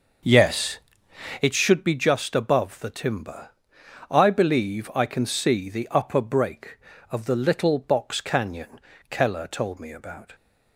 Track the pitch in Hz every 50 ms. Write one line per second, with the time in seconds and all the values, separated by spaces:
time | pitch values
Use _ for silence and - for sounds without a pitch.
0 | _ _ _ _ - 120 120 123 101 - - - - - - - _ _ _ _
1 | _ _ _ - - - - - - 139 - - - - 190 156 - 170 156 127
2 | - 156 143 123 - - - 131 113 - 143 127 101 95 - - - 107 - -
3 | - 131 110 90 76 - - - - - _ _ _ _ _ _ - - - -
4 | - _ - 143 185 208 196 208 185 160 156 131 104 101 101 107 110 - - 131
5 | 120 117 - 131 120 - - - - 156 123 101 92 95 101 113 120 - - 110
6 | - - - 143 117 110 135 135 120 90 - _ - - - _ _ - - -
7 | - _ - 117 110 131 127 120 123 165 170 - - 165 151 135 - - 143 120
8 | - _ - - - - - 135 110 95 87 85 80 - - - _ - - -
9 | _ _ - - 143 113 95 85 82 80 - - 117 98 90 - - - 80 80
10 | - 98 87 92 110 - - _ _ _ _ _ _ _ _